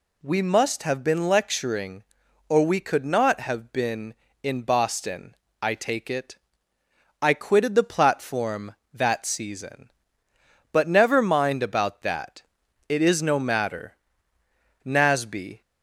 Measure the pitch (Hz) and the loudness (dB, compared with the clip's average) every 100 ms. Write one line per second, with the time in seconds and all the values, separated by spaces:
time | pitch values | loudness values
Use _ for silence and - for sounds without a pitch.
0 | _ _ 143 190 185 196 277 - 160 135 | _ _ -4 -2 2 2 2 -2 -4 -2
1 | 139 165 175 202 208 - 131 107 95 95 | 0 0 2 2 2 -6 -4 -4 -6 -14
2 | _ _ _ _ _ 156 156 190 - 147 | _ _ _ _ _ 2 4 0 0 -4
3 | 135 185 269 - - 120 117 127 120 110 | 0 2 2 0 -4 -6 -4 -4 -4 -6
4 | 110 - _ _ 139 131 117 120 113 - | -10 -16 _ _ -6 -4 0 0 0 -4
5 | 104 90 98 _ _ _ 110 110 - 113 | -8 -10 -14 _ _ _ -4 -4 -6 -8
6 | - 127 - - _ _ _ _ _ _ | -6 -8 -8 -20 _ _ _ _ _ _
7 | _ _ 151 147 - 202 240 208 233 - | _ _ 0 0 2 2 4 0 0 4
8 | 143 - - 127 113 104 104 - _ 120 | 4 4 -6 -6 -4 -6 -10 -16 _ -2
9 | 123 110 - - 107 98 98 - - _ | 0 0 -4 -8 -8 -10 -14 -18 -20 _
10 | _ _ _ _ _ _ _ 156 156 185 | _ _ _ _ _ _ _ 0 4 4
11 | 233 269 208 151 143 135 120 110 101 _ | 6 4 4 2 2 0 -2 0 -2 _
12 | 101 82 57 - _ _ _ _ _ 151 | -6 -6 -8 -18 _ _ _ _ _ 2
13 | 160 170 160 147 127 113 104 87 - _ | 2 2 0 0 0 -2 -2 -6 -16 _
14 | _ _ _ _ _ _ _ _ 131 139 | _ _ _ _ _ _ _ _ -2 2
15 | 143 139 117 101 95 104 _ _ | 2 2 -4 -10 -10 -16 _ _